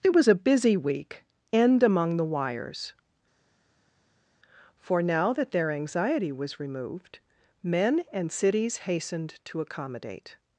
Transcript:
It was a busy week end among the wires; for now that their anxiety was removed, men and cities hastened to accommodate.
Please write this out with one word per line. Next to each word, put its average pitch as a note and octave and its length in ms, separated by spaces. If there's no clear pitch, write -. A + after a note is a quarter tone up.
It F#4 100
was E4+ 140
a G#3+ 80
busy A#3 400
week C#3+ 500
end A#3+ 300
among E3+ 340
the E3 80
wires; C#3 680
for F3 240
now F3 320
that C4 200
their D#3+ 180
anxiety E3+ 640
was C#3 260
removed, C3+ 640
men G3+ 400
and F3 200
cities G#3+ 460
hastened E3 680
to - 160
accommodate. B2 760